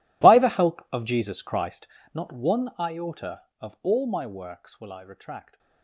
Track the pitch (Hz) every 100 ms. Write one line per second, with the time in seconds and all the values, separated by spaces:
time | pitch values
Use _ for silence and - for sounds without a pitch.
0 | _ _ 170 240 247 - 175 - _ 123
1 | 113 120 104 92 - 101 87 - - -
2 | _ 151 175 127 135 233 247 - 170 165
3 | 170 - 90 85 _ _ 107 _ 175 233
4 | 262 180 123 95 90 87 - - 104 92
5 | 95 98 - 127 _ _ _ _